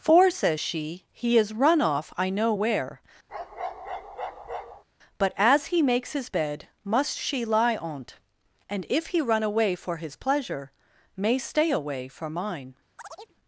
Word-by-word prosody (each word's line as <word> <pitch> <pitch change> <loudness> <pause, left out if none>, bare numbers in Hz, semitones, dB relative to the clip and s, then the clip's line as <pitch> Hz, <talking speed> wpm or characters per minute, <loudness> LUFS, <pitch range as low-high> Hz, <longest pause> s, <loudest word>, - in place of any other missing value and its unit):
'For,' 355 +4 +8
says 160 - 0
she, 160 +2 -4
'he 240 0 0
is 215 -2 +5
run 295 +9 +5
off 150 -1 0
I 185 +1 0
know 220 +3 +1
where, 215 +2 -1 2.2
but 195 -1 +2
as 275 +9 +5
he 345 -3 +2
makes 245 +1 +1
his 270 -4 -3
bed, 150 -9 -3 0.2
must 240 +8 +1
she 255 -5 -2
lie 225 +1 +3
on't; 150 - -8 0.5
and 200 -2 -5
if 320 +5 0
he 345 -3 +1
run 225 -5 +1
away 215 -2 +2
for 175 -1 -6
his 160 -3 -9
pleasure, 260 - -2 0.5
may 215 +6 +2
stay 305 +4 +1
away 140 - -2
for 155 +4 -9
mine. 160 -6 -6
215 Hz, 145 wpm, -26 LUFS, 165-265 Hz, 2.2 s, For